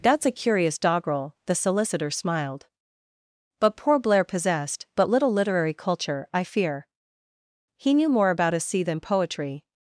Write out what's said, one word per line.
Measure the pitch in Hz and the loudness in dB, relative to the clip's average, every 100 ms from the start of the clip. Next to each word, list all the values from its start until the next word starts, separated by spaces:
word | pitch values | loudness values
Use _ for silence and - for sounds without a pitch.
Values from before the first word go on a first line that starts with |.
"That's | 233 302 | 2 2
a | 277 | 0
curious | - 233 208 165 - | -2 0 2 0 0
doggerel," | 175 170 165 143 139 _ | 0 0 -2 -4 -6 _
the | - | -4
solicitor | 180 190 196 220 170 151 | -2 0 0 -2 -2 -4
smiled. | - 180 165 139 139 - _ _ _ _ _ _ _ _ _ | -4 -4 -4 -4 -8 -16 _ _ _ _ _ _ _ _ _
"But | 214 - | 0 2
poor | - 294 | 2 2
Blair | 226 202 | 4 2
possessed | 180 185 185 160 143 - - | 2 -2 -2 -2 -4 -10 -6
but | - 185 | 0 2
little | 247 277 | 2 2
literary | 202 202 185 160 | 2 0 0 0
culture, | 151 - 175 - 139 - | -2 -4 -4 -4 -6 -4
I | 185 | -6
fear. | 185 214 175 139 - _ _ _ _ _ _ _ _ _ | -2 -2 -2 -4 -12 _ _ _ _ _ _ _ _ _
He | 269 | 2
knew | 285 311 | 2 4
more | 247 196 | 2 2
about | 175 170 | 2 0
a | 170 | 0
sea | - 190 | -2 -2
than | 175 160 | -2 -4
poetry. | - 196 170 - 143 143 _ _ | -2 -2 -2 -4 -8 -10 _ _